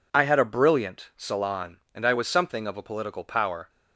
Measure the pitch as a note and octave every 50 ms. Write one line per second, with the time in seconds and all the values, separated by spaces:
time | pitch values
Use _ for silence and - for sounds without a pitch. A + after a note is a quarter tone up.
0 | _ _ - C#3+ C#3+ C#3+ D3 C#3 B2 A2 G#2 A#2+ C3+ D#3 D#3+ C3+ G#2+ F#2 F#2 -
1 | - - _ _ - - G#2+ G2+ G2+ G2 G2 F#2 F2+ F2 F2 _ _ _ _ A2
2 | A2+ A#2+ B2 A#2+ A#2 - - F3 F3+ - - A2+ A2 G#2 F#2+ G2+ F#2 - G#2+ G#2+
3 | G#2+ G#2+ - F#2 F2 - - A#2 G#2+ F#2+ F2 E2 F2 _ _ _ _ _ _